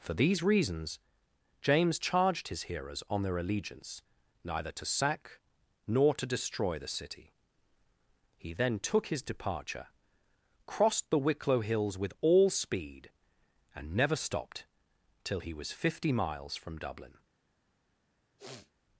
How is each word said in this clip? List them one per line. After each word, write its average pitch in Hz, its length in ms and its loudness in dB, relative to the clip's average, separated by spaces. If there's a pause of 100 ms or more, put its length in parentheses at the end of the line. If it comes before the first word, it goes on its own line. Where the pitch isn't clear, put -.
For - 140 -4
these 165 260 4
reasons 131 580 0 (640)
James 160 380 4
charged 180 480 0
his - 160 -6
hearers 71 440 -8
on 101 140 0
their 95 160 0
allegiance 92 640 -4 (420)
neither 80 280 -4
to - 140 -10
sack - 540 -2 (480)
nor 135 280 4
to - 100 -6
destroy 110 540 -2
the 69 80 -10
city, - 440 -10 (1080)
He 85 140 -10
then 113 260 0
took - 280 0
his 139 140 -2
departure, 82 640 -6 (800)
crossed - 460 2
the 160 80 4
Wicklow 135 420 2
hills 104 380 0
with 95 220 -2
all 185 280 8
speed, 71 600 -4 (640)
and 76 200 -6
never 143 200 4
stopped - 500 -6 (580)
till 92 180 -4
he 85 120 -8
was 76 180 -8
fifty - 400 -2
miles 78 440 -2
from 80 240 -10
Dublin. 67 400 -10 (1800)